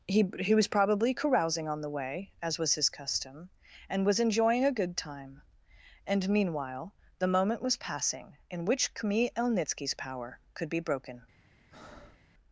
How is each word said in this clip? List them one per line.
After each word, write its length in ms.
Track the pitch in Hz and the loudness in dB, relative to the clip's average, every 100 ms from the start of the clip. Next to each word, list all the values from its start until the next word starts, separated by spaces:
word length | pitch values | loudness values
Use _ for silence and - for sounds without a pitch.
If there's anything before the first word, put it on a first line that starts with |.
| - | 4
He 200 | 202 190 - | 4 4 0
he 160 | 190 | 4
was 180 | 214 208 | 4 6
probably 400 | 208 196 208 240 | 4 4 4 2
carousing 560 | 254 302 240 165 165 156 | 2 4 4 4 -2 -2
on 120 | 151 | -4
the 80 | 147 | -4
way, 440 | 147 131 156 202 - | -4 -4 -6 -10 -6
as 160 | 165 160 | -4 -2
was 160 | 160 | 0
his 160 | - 143 | 0 -2
custom, 600 | - 139 - 135 143 180 _ - - - | -4 -6 -6 -8 -12 -16 _ -20 -20 -6
and 160 | 196 | 0
was 160 | 190 202 | 2 4
enjoying 460 | 233 214 226 240 | 2 4 4 4
a 60 | 269 | 2
good 260 | 240 180 175 | 2 -2 -4
time; 460 | 156 143 135 135 - - _ - - - - | -8 -10 -12 -16 -20 -20 _ -20 -20 -16 -2
and 200 | 196 185 | 0 2
meanwhile, 680 | 208 190 156 131 127 185 _ - _ | 2 2 -2 -4 -6 -10 _ -20 _
the 80 | 185 | 2
moment 340 | 185 196 226 | 4 2 0
was 160 | 262 - | -2 -4
passing, 580 | - 147 - 135 - - _ | -4 -4 -4 -6 -12 -20 _
in 160 | 175 | -4
which 300 | 170 262 - | 0 0 0
Khmy 360 | - 208 208 240 | -2 0 0 0
elnitski's 600 | - 240 214 156 - 139 | 0 0 0 0 -4 -6
power 460 | - 131 131 123 - _ | -6 -6 -8 -8 -12 _
could 140 | - 156 | -8 -4
be 100 | 165 | -2
broken. 420 | 165 135 - 123 - _ _ _ _ - - - - - _ _ _ | -2 -4 -4 -16 -18 _ _ _ _ -20 -20 -20 -20 -20 _ _ _